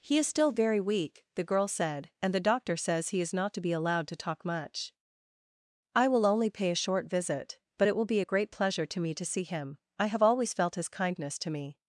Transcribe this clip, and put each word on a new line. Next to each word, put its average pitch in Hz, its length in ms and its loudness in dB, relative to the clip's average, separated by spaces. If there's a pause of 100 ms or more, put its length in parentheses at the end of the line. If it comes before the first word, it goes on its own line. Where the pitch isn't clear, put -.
"He 294 140 4
is 302 100 4
still 302 240 4
very 220 300 2
weak," 190 440 -2 (100)
the 180 80 -2
girl 196 240 0
said, 151 420 -4 (140)
"and 190 100 0
the 190 60 2
doctor 208 360 0
says 165 340 -2
he 185 120 0
is 170 140 -2
not 190 180 -2
to 190 80 -6
be 170 100 0
allowed 170 360 0
to 170 80 -10
talk - 280 -8
much." 170 500 -6 (1000)
"I 247 140 4
will 247 180 4
only 220 240 2
pay 190 220 -2
a 175 40 -2
short 185 300 -2
visit, 165 540 -4 (180)
but 202 100 4
it 208 120 2
will 220 80 0
be 208 160 0
a 196 40 2
great 196 280 0
pleasure 190 340 -2
to - 160 -4
me 165 140 -2
to 185 100 -8
see 185 180 -4
him; 143 360 -8 (200)
I 202 80 0
have 214 160 2
always 233 300 4
felt 175 220 0
his - 160 -6
kindness 180 480 -4
to - 120 -6
me." 147 280 -6 (160)